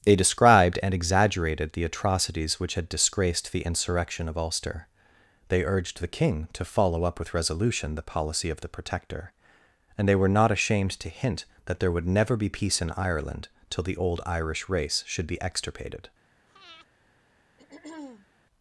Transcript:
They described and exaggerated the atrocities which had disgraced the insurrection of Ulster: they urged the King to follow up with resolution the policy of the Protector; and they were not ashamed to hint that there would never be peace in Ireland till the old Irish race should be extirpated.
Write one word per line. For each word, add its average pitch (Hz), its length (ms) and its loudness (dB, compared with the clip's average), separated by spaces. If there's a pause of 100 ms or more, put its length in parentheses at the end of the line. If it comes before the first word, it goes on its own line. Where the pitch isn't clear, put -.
They 104 120 8
described 95 640 6
and 95 120 -2
exaggerated 85 800 2
the 85 100 -2
atrocities 85 760 -2
which 90 140 -4
had 87 160 -6
disgraced - 600 0
the 90 100 -2
insurrection 85 640 -2
of 80 80 -6
Ulster: 82 520 -6 (640)
they 90 140 2
urged 92 360 -2
the 87 80 -4
King 85 460 0
to - 120 -6
follow 87 380 2
up 87 160 -2
with - 160 -8
resolution 85 580 -2
the 78 80 -6
policy 78 480 -4
of 78 120 -6
the - 80 -12
Protector; - 640 -10 (680)
and 98 100 4
they 98 60 6
were 95 140 6
not 107 200 6
ashamed 98 520 0
to 82 80 -12
hint - 360 -4 (200)
that - 140 -4
there 90 120 2
would 85 160 -2
never 107 280 4
be 107 140 -2
peace - 320 -2
in 85 160 -2
Ireland 73 520 -4 (200)
till - 140 -4
the 92 140 -4
old 87 280 -2
Irish 80 420 -4
race 80 380 -2
should - 220 -6
be 90 120 -6
extirpated. - 680 -8 (2500)